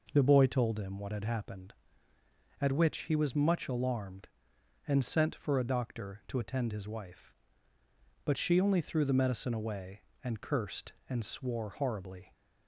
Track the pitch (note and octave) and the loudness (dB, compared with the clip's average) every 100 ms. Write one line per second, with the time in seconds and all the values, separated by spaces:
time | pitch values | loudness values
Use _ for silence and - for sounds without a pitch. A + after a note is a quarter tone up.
0 | - D3 C3 C#3 C3+ C3+ A#2 G#2+ F#2+ G2 | 2 6 10 10 8 6 2 2 -4 -4
1 | G2+ G#2 G#2+ A#2 - G2 F#2 - _ _ | -4 -4 -2 -4 -6 -12 -14 -20 _ _
2 | _ _ _ _ _ _ C#3+ C#3 E3 - | _ _ _ _ _ _ 0 2 0 0
3 | - D#3 D3 D3 D3+ E3+ - B2 B2+ A#2 | -2 0 0 2 2 0 -4 -4 -2 -4
4 | G2 F#2+ - _ _ _ _ _ - C#3 | -6 -14 -18 _ _ _ _ _ 0 0
5 | C3 D#3+ D#3 - - C#3 A#2+ B2+ A#2 - | 2 0 0 -2 -4 -2 0 -2 -4 -8
6 | G2+ G2 - C3 A#2 C3 A#2+ G#2+ G2+ A2 | -10 -12 -6 -6 -4 -4 -2 -4 -8 -10
7 | F#2 - - _ _ _ _ _ _ _ | -12 -18 -20 _ _ _ _ _ _ _
8 | - _ - C3+ - F3 G3+ F#3+ - D#3+ | -20 _ -4 -2 2 2 4 0 0 0
9 | C#3 C3 C3 A#2+ B2+ A2+ G#2+ G2+ F#2 G2+ | 2 2 2 -2 -2 -4 -4 -6 -8 -14
10 | _ _ B2 A2 - C3+ G#2 - - - | _ _ -6 -6 -4 -4 -4 -10 -12 -20
11 | _ B2 G#2+ - C3 A#2 G#2+ - C3+ G#2 | _ -6 -6 -6 -6 -4 -6 -4 -4 -4
12 | F#2 F#2 - _ _ _ | -8 -12 -16 _ _ _